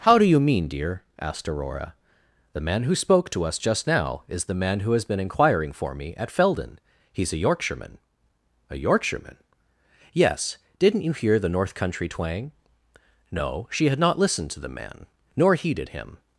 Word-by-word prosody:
"How 230 +1 +9
do 210 - +7
you 165 -6 +7
mean, 140 - +2
dear?" 75 +6 -6 0.2
asked - - -7
Aurora. 70 -3 -6 0.6
"The 75 +1 -6
man 105 +8 0
who 185 - +2
spoke 185 -1 +4
to 90 - -2
us 80 0 -2
just 110 +3 0
now - - 0
is 90 0 -4
the 95 - -4
man 95 +2 -1
who 110 +4 -1
has 115 -2 +2
been 105 -3 -3
inquiring 85 -5 +2
for 70 - -7
me 70 +5 -11
at 115 - -7
Felden. 185 -1 +1 0.3
He's - - -2
a - - -3
Yorkshireman." - - -2 0.7
"A - - -8
Yorkshireman!" - - 0 0.7
"Yes; - - +2 0.2
did 200 +5 +5
n't 200 - -4
you 165 +1 -1
hear 110 -6 +3
the 90 -5 -2
North 95 +1 -1
country 90 -1 -4
twang?" 95 - -6 0.8
No; 120 - -5
she 155 -2 +2
had 135 - 0
not 170 0 +3
listened 135 - +1
to - - -10
the 65 -2 -9
man, 65 -1 -13 0.3
nor 185 +7 +6
heeded 160 -4 -3
him. - - -12
100 Hz, 185 wpm, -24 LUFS, -, 0.8 s, How